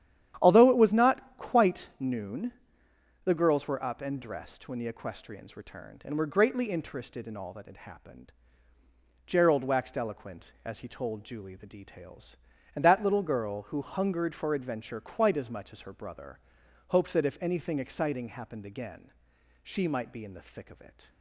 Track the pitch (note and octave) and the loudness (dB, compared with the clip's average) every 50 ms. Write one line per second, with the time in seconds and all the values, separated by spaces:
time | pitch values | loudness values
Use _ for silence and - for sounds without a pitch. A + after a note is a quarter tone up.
0 | _ _ _ _ _ _ - - - F3+ F3 A3 A#3+ C4 B3 - A3+ G3+ G#3 A3+ | _ _ _ _ _ _ -4 6 6 8 10 12 10 10 10 6 6 6 6 6
1 | A#3+ C4 - - - - - - - - - A#3+ G#3+ F#3+ E3+ - - - _ _ | 6 4 4 2 -8 -20 -20 -18 -12 2 4 6 6 6 2 -2 -14 -18 _ _
2 | C3 C3 B2 A2+ G#2 G2 G#2+ D3 G#3+ A#3+ - _ _ _ _ _ _ _ _ _ | -2 -2 -2 -2 -4 -6 -6 -6 -6 -8 -10 _ _ _ _ _ _ _ _ _
3 | _ _ _ _ _ F#3 F3 D#3+ E3+ E3 D3 C#3+ - - C#3 - - B2+ A#2+ - | _ _ _ _ _ 0 2 4 4 4 4 2 0 -2 -4 -4 -4 -6 -6 -6
4 | D3 C#3 C#3+ C3+ A#2+ A2 G2 D#2+ E2+ - - - - - B2+ A#2+ A#2 A2+ A2+ - | -6 -6 -6 -6 -6 -8 -10 -10 -10 -12 -16 -16 -12 -10 -8 -6 -6 -6 -8 -6
5 | - A#2+ F#2 - - - G#2+ G2 G#2+ - - - - - - F2+ - - - - | -8 -8 -8 -8 -14 -14 -14 -14 -14 -16 -16 -16 -16 -14 -14 -14 -14 -16 -18 -14
6 | - - D3 D3+ D#3 D3 - F#3+ G#3+ C4 C4+ B3 B3 G#3+ F#3 E3 - - - C3+ | -8 -4 -2 -2 -2 0 4 4 4 4 4 -4 -4 -2 -4 -4 -4 -6 -10 -10
7 | - - - B2+ G2+ A2+ G#2+ G#2 F#2+ F2+ F#2 G#2 G2 - F#2+ - - - E2+ - | -10 -8 -12 -10 -10 -10 -10 -10 -10 -10 -12 -14 -16 -16 -18 -18 -16 -16 -16 -16
8 | _ - - B1 B1+ - _ _ _ _ _ _ _ _ _ _ _ _ _ _ | _ -20 -20 -20 -20 -20 _ _ _ _ _ _ _ _ _ _ _ _ _ _
9 | _ _ _ _ _ - - F3+ F3 E3+ D3+ C3+ C3 C3 C3+ C3 B2 - - C3+ | _ _ _ _ _ 0 2 6 6 6 6 4 2 0 0 0 0 -2 -6 -4
10 | A#2+ A2 G#2 - - G2 F2 E2+ - - _ _ _ - G#2+ - - A#2 - - | -4 -4 -6 -10 -12 -14 -14 -14 -16 -20 _ _ _ -10 -10 -10 -12 -14 -8 -6
11 | C3 A#2 A2 G#2 G2 - B2 A2 G2 F#2+ F#2 F2 - G2 - G2+ G2 - - - | -4 -4 -4 -6 -10 -12 -12 -12 -10 -12 -14 -16 -16 -16 -16 -16 -16 -16 -18 -18
12 | F2 F2+ - - - - - _ _ _ _ _ _ _ _ D3+ C#3 E3+ F#3 F#3+ | -18 -18 -18 -18 -18 -20 -20 _ _ _ _ _ _ _ _ 6 8 8 8 8
13 | G#3 G3+ G3 G3+ F#3+ D#3 C#3 A#2+ A2 G#2 G2+ G#2 G2+ - - D3 C#3 - - F#3+ | 4 2 2 2 2 0 0 0 0 -2 -6 -6 -8 -4 -6 -6 -6 -4 -4 -2
14 | G3 G3 F3+ E3+ E3+ E3 D#3 - - D3+ D3 C#3 B2+ B2+ A#2 A2 - - A#2+ A2 | 0 0 0 0 -2 -4 -4 -4 -2 -2 -2 -2 -2 -6 -8 -8 -8 -8 -10 -10
15 | - - - - A3 G#3+ E3+ D3+ B2+ A2+ A#2 G#2 G2 - - - - - F#2+ - | -10 -10 0 2 4 4 4 2 -4 -4 -8 -10 -10 -12 -16 -16 -14 -16 -14 -10
16 | G#2+ F#2+ E2 - C#2+ C#2 B1+ _ _ _ _ _ _ _ _ _ _ _ - F#3 | -10 -10 -10 -10 -14 -16 -18 _ _ _ _ _ _ _ _ _ _ _ 2 2
17 | F3 - - E3+ C#3+ C#3 - - F#3 E3+ F3+ E3 - - D#3+ C#3 B2+ - - - | 2 4 0 2 2 2 -2 -2 -4 -2 -2 -2 -2 -4 -4 -4 -4 -6 -4 -2
18 | D#3+ D3+ C#3 B2+ A#2+ A2+ - B2+ A#2 _ A#2+ A2 G2 G2+ G2+ B2+ A#2+ G2+ E2+ - | -2 -2 -2 -4 -6 -8 -10 -12 -12 _ -12 -12 -12 -12 -10 -10 -10 -10 -12 -16
19 | - - _ _ _ _ _ _ _ _ _ _ _ - - G3+ F#3 D#3+ C#3+ B2+ | -20 -20 _ _ _ _ _ _ _ _ _ _ _ -6 -2 -2 0 0 0 -2
20 | A#2 - - A#2 G#2+ G2+ F#2 E2+ - - - A2+ G2 - E2 - - - _ - | -2 -4 -10 -12 -12 -12 -12 -14 -16 -14 -16 -16 -16 -16 -20 -20 -20 -20 _ -20
21 | - - _ _ | -20 -20 _ _